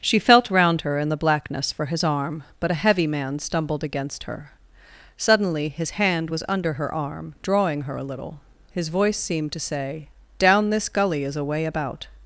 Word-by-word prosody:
She 220 - +4
felt 240 +2 +8
round 175 -4 +4
her 145 0 -2
in 150 +1 -1
the 155 - 0
blackness 150 -3 0
for 150 - -5
his 165 +3 -2
arm, 150 0 -2 0.2
but 170 +1 -1
a - - +2
heavy 180 0 +3
man 145 -2 -3
stumbled 155 0 -3
against 140 -2 -5
her. - - -11 0.6
Suddenly 185 -9 +3
his 160 +2 -5
hand 175 -6 +1
was 160 0 -4
under 185 -5 -1
her 145 -1 -5
arm, 155 +1 -7
drawing 190 -7 +1
her 140 0 -7
a - - -7
little; 135 +3 -10 0.3
his 175 -3 -4
voice 205 +5 +1
seemed 155 -3 -3
to - - -6
say: 145 0 -5 0.3
'Down 195 +3 +6
this 215 -1 0
gully 190 -8 0
is 140 +1 -5
a 145 - -3
way 150 +2 -2
about.' 155 -3 -5
160 Hz, 195 wpm, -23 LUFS, 145-185 Hz, 0.6 s, felt